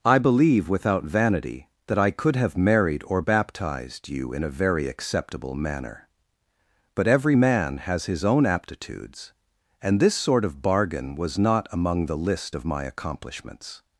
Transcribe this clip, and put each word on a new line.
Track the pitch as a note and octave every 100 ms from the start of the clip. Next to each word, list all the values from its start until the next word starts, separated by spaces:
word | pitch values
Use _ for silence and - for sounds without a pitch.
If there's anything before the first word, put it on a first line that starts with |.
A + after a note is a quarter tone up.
I | A#2 C3
believe | C3 B2 D#3+ A#2 D#2+
without | F#2+ A2 F#2+
vanity | D2+ G2+ A2+ F2 B1+ B1 - _
that | - G2+
I | G2+
could | - D#3
have | C3 A2+ -
married | F#2+ A2 F2+ D2
or | - F#2
baptized | E2 G#2+ G#2 - E2+ C2+ B1 - -
you | C#2 C2
in | C2+
a | D#2
very | C#2 F#2+ E2 C#2
acceptable | - - F2+ - C2+ C2
manner; | C#2 D2+ C#2+ A#1+ G#1+ _ _ _ _ _ _ _ _ _
but | - G#2
every | C3+ D3
man | C3+ B2+ A#2+ D2 C#2
has | - F2+
his | - E2+
own | G2+ C#3
aptitudes, | B2 F2 - - - G1+ A1 - - _ _ _ _ _
and | G2 G2+
this | F3+
sort | - - B2
of | G#2 C#2+
bargain | F#2+ F#2+ G2 D2+ C2+
was | C#2+ E2+ E2+
not | G#2+ A2+ -
among | F2 F2 F2
the | D#2+ D2+
list | F2 F2+ -
of | D#2 D2
my | C#2+
accomplishments." | C#2 - E2 C#2 B1+ - - - - - _